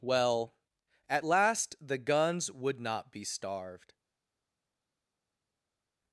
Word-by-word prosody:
Well, 120 Hz, -2 st, +2 dB, 0.6 s
at 150 Hz, +1 st, +1 dB
last 205 Hz, +7 st, +4 dB
the 140 Hz, -2 st, -3 dB
guns 155 Hz, +6 st, +2 dB
would 135 Hz, 0 st, -3 dB
not 120 Hz, +2 st, -5 dB
be 105 Hz, -4 st, -12 dB
starved. 95 Hz, -3 st, -7 dB
130 Hz, 90 wpm, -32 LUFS, 115-150 Hz, 0.6 s, last